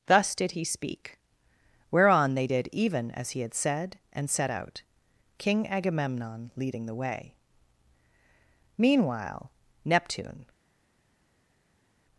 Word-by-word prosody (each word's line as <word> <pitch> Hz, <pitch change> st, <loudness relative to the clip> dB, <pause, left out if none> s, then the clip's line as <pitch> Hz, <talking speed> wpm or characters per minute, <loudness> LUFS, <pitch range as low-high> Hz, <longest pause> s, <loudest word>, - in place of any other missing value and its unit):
Thus 195 Hz, +2 st, +7 dB
did 180 Hz, -, -1 dB
he 170 Hz, -2 st, -5 dB
speak; 165 Hz, -, -5 dB, 0.7 s
whereon 170 Hz, -7 st, +7 dB
they 130 Hz, -1 st, 0 dB
did 130 Hz, -1 st, -1 dB
even 160 Hz, -, -1 dB
as 125 Hz, -, -6 dB
he 130 Hz, -, -5 dB
had 115 Hz, -1 st, -6 dB
said 160 Hz, +9 st, -1 dB, 0.2 s
and 145 Hz, 0 st, -5 dB
set 135 Hz, -2 st, +1 dB
out, 125 Hz, -, -7 dB, 0.6 s
King 210 Hz, +1 st, +1 dB
Agamemnon 130 Hz, -, -3 dB
leading 130 Hz, -3 st, -5 dB
the 110 Hz, 0 st, -8 dB
way. 130 Hz, +1 st, -6 dB, 1.4 s
Meanwhile 220 Hz, -, +2 dB, 0.3 s
Neptune -, -, 0 dB
145 Hz, 110 wpm, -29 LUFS, 125-190 Hz, 1.4 s, Thus